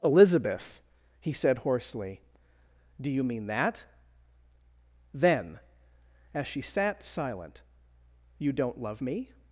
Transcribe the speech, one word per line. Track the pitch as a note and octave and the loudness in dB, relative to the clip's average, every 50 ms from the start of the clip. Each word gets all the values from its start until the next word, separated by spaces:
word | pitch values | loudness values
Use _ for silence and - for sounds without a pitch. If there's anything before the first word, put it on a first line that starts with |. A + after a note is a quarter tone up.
| - | 4
"Elizabeth," | D#3 C#3 F3+ G3+ F#3+ F3 D#3+ G#2+ G#2+ F#2+ - - - - - _ _ _ _ _ _ _ _ | 6 8 8 8 8 8 2 2 0 -4 -4 -8 -16 -18 -20 _ _ _ _ _ _ _ _
he | - D#3+ C#3+ | -6 -6 -4
said, | - - C#3 B2+ A#2 | 2 2 2 2 2
hoarsely, | - D3 B2+ A#2+ - - - A2+ G2 F#2+ G2 - _ _ _ - _ _ _ _ _ _ _ _ _ _ _ - | 0 0 0 0 -2 -8 -10 -8 -8 -8 -10 -14 _ _ _ -20 _ _ _ _ _ _ _ _ _ _ _ -8
"do | C3+ D3 | -6 -2
you | C3+ C3+ C3 | -2 0 0
mean | B2 A#2+ A2+ G#2 | 0 -2 -4 -6
that? | G#2 G#2+ A#2 D3 A3+ - - - - _ - _ _ _ - _ _ _ _ _ _ _ _ _ - _ _ _ _ _ _ _ _ - | -4 -2 0 -2 -2 -2 -6 -20 -20 _ -20 _ _ _ -20 _ _ _ _ _ _ _ _ _ -20 _ _ _ _ _ _ _ _ -2
Then" | C#3 D#3 F3+ D#3+ A#2+ F2+ E2 D#2 - - _ _ _ _ _ _ _ _ _ _ _ _ - - | 2 4 4 4 2 -2 -10 -16 -18 -20 _ _ _ _ _ _ _ _ _ _ _ _ -8 -8
as | D3 C3 | -6 -6
she | - - C#3+ | -6 -8 -8
sat | B2 - - G3+ G3 G#3 G3 - - | -8 -4 -2 -2 -2 -2 -4 -6 -12
silent | - - F3 D3+ C3 A2 F#2 E2+ D2+ - - - _ _ _ _ _ _ _ _ _ _ _ _ _ _ | -10 -6 -6 -4 -6 -6 -8 -10 -14 -18 -20 -20 _ _ _ _ _ _ _ _ _ _ _ _ _ _
"you | _ D3+ C#3+ | _ -2 -2
don't | C3+ C#3+ C3+ B2 - - | 0 0 -2 -2 -4 -6
love | A#2+ G#2+ G#2+ - | -8 -8 -6 -6
me?" | C3+ B2+ D3 A3+ C4 - - - _ _ | -6 -4 -4 -6 -8 -10 -18 -20 _ _